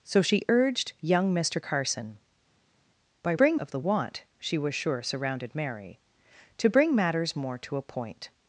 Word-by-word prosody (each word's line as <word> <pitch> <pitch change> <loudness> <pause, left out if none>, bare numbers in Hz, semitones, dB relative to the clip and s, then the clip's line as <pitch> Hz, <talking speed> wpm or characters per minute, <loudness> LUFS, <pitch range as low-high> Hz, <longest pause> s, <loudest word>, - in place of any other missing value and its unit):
So 200 - +4
she 205 +2 +3
urged 245 +2 +3
young 180 +3 +3
Mister 170 -1 0
Carson, 130 -8 -3 1.0
by 170 0 0
bring 295 - +5
of 300 - -3
the 135 - -5
want 200 +9 -2 0.2
she 165 - -2
was 145 -1 -2
sure 130 -6 -2
surrounded 130 -3 -4
Mary, 120 - -7 0.6
to 230 - +5
bring 275 +5 +5
matters 165 -4 +1
more 130 -3 -5
to 140 +3 -7
a 140 - -3
point. 125 -4 -10
160 Hz, 165 wpm, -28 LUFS, 135-195 Hz, 1.0 s, bring